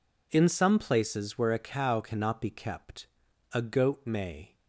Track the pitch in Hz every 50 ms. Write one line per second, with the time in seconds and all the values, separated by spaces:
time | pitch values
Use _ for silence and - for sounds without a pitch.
0 | _ _ _ _ _ _ - 156 165 175 - - 185 190 214 208 - - 131 113
1 | 107 - - 107 101 104 - - 120 113 113 110 - - - 139 139 131 117 110
2 | 104 - 110 104 104 110 - - - 104 - - - 113 87 80 _ - - -
3 | - _ _ _ _ _ _ _ _ _ - 120 117 113 - 135 127 135 143 -
4 | _ 117 110 104 95 87 78 73 92 _ _ _ _